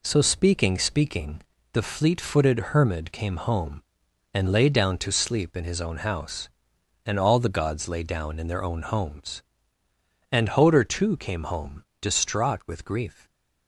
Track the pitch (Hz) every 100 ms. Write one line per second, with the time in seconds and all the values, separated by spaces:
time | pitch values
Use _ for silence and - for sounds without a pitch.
0 | - 147 - - 190 196 98 92 - -
1 | 147 90 73 78 _ _ _ 117 - -
2 | 156 175 - 147 135 117 98 151 127 85
3 | 80 - 104 87 - 110 80 71 _ _
4 | _ _ _ 98 92 101 143 131 95 90
5 | - - - 117 85 90 85 85 85 80
6 | 110 87 - - - _ _ _ _ _
7 | - 101 98 120 117 95 78 78 87 85
8 | 82 82 78 78 82 90 92 85 - 110
9 | 80 73 - - _ _ _ _ _ _
10 | _ _ _ 123 110 - 160 156 110 -
11 | 214 180 - 87 80 87 71 73 _ _
12 | 104 - - 104 131 117 - 82 - 104
13 | 107 - _ _ _ _